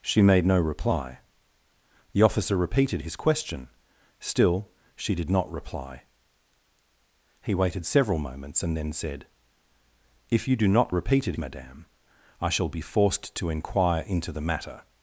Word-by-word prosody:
She 110 - +3
made 95 -3 +7
no 95 0 +5
reply. 70 -5 -2 0.9
The 100 - +5
officer 105 -2 +4
repeated 135 +10 +1
his 80 0 -6
question; 155 - -1 0.5
still 95 +3 +2 0.3
she - - -2
did 85 -1 -5
not 95 -1 +1
reply. 65 0 -10 1.4
He - - -2
waited 95 -1 -1
several 110 - +3
moments 70 0 -3
and 85 -1 -2
then 75 -1 -5
said: 75 -2 -4 1.0
"If 115 +1 +1
you 130 - +4
do 110 -4 +2
not 110 +1 +3
repeated, 135 +10 0
Madame, 65 +5 -10 0.5
I - - -1
shall - - +1
be - - -7
forced 100 -2 +1
to 85 - -2
inquire 85 +2 0
into 90 -3 -4
the 75 0 -7
matter." 80 0 -5
90 Hz, 145 wpm, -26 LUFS, 80-100 Hz, 1.4 s, made